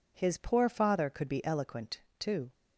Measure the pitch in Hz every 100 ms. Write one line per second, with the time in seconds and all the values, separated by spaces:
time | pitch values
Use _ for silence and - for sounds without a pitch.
0 | _ - 185 170 - 240 240 - 214 196
1 | 143 - 143 139 - 156 135 120 107 -
2 | _ _ - 196 127 _ _